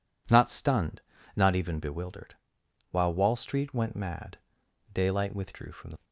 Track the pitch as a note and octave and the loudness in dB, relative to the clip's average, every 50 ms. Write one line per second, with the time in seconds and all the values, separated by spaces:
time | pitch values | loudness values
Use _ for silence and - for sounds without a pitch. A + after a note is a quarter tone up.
0 | _ _ _ _ _ - A#2+ A#2 - - - - - C#3+ C3+ A2+ E2+ E2 - - | _ _ _ _ _ 6 6 6 6 4 -2 -2 0 2 2 2 0 -2 -4 -10
1 | _ _ _ - - - - G2+ G2 F#2+ F2+ F#2 E2+ F2+ D#2+ D#2 D#2 D2 D2 E2+ | _ _ _ -20 -20 -8 0 4 4 4 4 2 -2 -2 -4 -2 -4 -4 -4 -4
2 | F2+ F2+ - F2+ - - - _ _ _ _ _ _ _ _ _ _ _ - F2+ | -6 -6 -10 -12 -16 -16 -20 _ _ _ _ _ _ _ _ _ _ _ 0 2
3 | F2 F2 E2 F2 G2 G#2+ A#2+ - - - - C#3 C#3+ C#3+ - A#2+ A2+ G#2+ - G#2 | 2 2 2 4 2 2 2 0 -4 -4 -2 -2 -2 -2 -2 -2 -2 -2 -2 -4
4 | G2+ F2+ E2 - - F#2+ - - _ _ _ _ _ _ _ _ _ _ - F#2 | -4 -4 -6 -6 -10 -12 -16 -18 _ _ _ _ _ _ _ _ _ _ -2 0
5 | F#2 F#2+ F#2+ G2+ G2+ G2 F#2+ G2 F#2+ - - - - E2 D#2+ - - E2 D#2+ - | 0 2 2 0 -2 -2 -4 -6 -6 -6 -8 -12 -12 -12 -12 -12 -12 -12 -12 -12
6 | _ _ | _ _